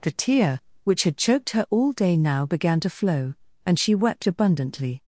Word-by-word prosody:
The 160 - -2
tear 205 - +1 0.2
which 190 -3 +2
had 170 -5 -1
choked 255 +3 +1
her 220 -2 0
all 250 +7 +2
day 195 -9 +1
now 145 -3 +1
began 165 +2 0
to 190 - -2
flow, 150 -8 -3 0.3
and 180 -2 +2
she 215 - +3
wept 225 +2 0
abundantly. 140 -9 -1
175 Hz, 185 wpm, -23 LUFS, 145-215 Hz, 0.3 s, she